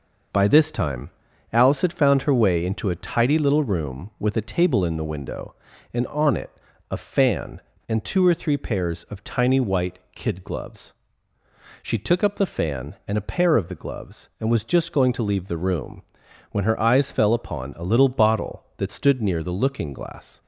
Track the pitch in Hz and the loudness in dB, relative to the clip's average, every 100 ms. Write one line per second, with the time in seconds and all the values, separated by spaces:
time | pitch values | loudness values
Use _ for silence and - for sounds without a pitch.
0 | _ _ _ 101 101 143 151 - 78 64 | _ _ _ 2 6 6 4 -2 -2 -2
1 | 73 _ _ _ _ 113 127 147 175 - | -8 _ _ _ _ 2 4 2 -2 2
2 | 139 139 - 127 104 87 90 98 98 87 | 4 4 2 4 4 2 0 -2 -2 -4
3 | - - 123 156 143 151 135 90 73 64 | -4 0 2 2 2 0 2 0 -2 -6
4 | 92 _ 107 113 - - 175 120 87 80 | -10 _ -2 -2 -4 0 2 2 0 -2
5 | 78 76 69 50 50 _ _ - _ 120 | -4 -4 -6 -8 -10 _ _ -20 _ -4
6 | - 147 151 92 - _ _ _ _ 95 | -4 0 2 0 -4 _ _ _ _ -8
7 | - - 131 82 50 - _ _ - 110 | -2 2 2 2 -6 -12 _ _ -4 -4
8 | - 190 180 165 - 143 - 101 87 85 | 0 2 2 2 0 -2 -2 -2 -2 -4
9 | - 101 - - 127 135 110 95 90 - | -8 -12 -6 0 2 2 2 0 0 -6
10 | _ - 120 92 87 76 52 - - _ | _ -6 -4 -4 -6 -6 -6 -12 -18 _
11 | _ _ _ _ _ _ - - - 113 | _ _ _ _ _ _ -20 -18 -4 -4
12 | - 180 202 - 196 - 82 67 71 101 | 0 2 2 0 -2 0 -2 -2 -8 -12
13 | - 104 - - 180 131 87 95 76 52 | -4 -4 -2 -2 2 2 0 -8 -8 -8
14 | 58 - - _ 113 117 - 175 - 147 | -12 -14 -18 _ 0 0 2 0 2 2
15 | 127 120 104 101 95 85 92 85 53 50 | 2 2 0 -2 -2 -2 0 0 -4 -14
16 | _ _ _ - _ 104 98 113 113 131 | _ _ _ -20 _ -2 0 0 2 2
17 | 139 - 107 117 - 73 65 78 87 117 | 2 0 2 2 -2 -8 -8 -6 0 4
18 | 135 120 110 110 55 - _ - 98 - | 4 4 2 2 -4 -10 _ -6 -6 0
19 | 143 131 104 85 80 92 131 - 78 64 | 0 2 0 0 -2 -2 -2 -2 -6 -6
20 | 50 - - - | -10 -12 -16 -20